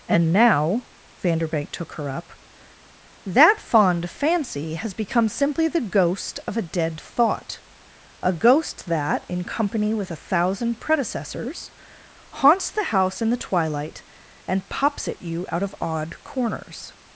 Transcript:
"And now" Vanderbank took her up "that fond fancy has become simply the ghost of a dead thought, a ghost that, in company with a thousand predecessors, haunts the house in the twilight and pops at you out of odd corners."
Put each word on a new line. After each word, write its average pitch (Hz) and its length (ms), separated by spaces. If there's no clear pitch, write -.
"And 165 260
now" 190 520
Vanderbank 165 500
took - 220
her 147 160
up 139 240
"that 277 340
fond 180 500
fancy 277 640
has 196 200
become 220 340
simply 294 400
the 311 140
ghost 190 680
of 196 100
a 226 40
dead 165 380
thought, - 600
a 185 100
ghost 247 540
that, 160 420
in 180 140
company 214 500
with 208 180
a 165 40
thousand 196 640
predecessors, 233 920
haunts 339 400
the 415 140
house 190 360
in 226 80
the 240 80
twilight 160 680
and 190 220
pops - 380
at - 140
you 165 300
out 180 120
of 196 160
odd 160 440
corners." - 680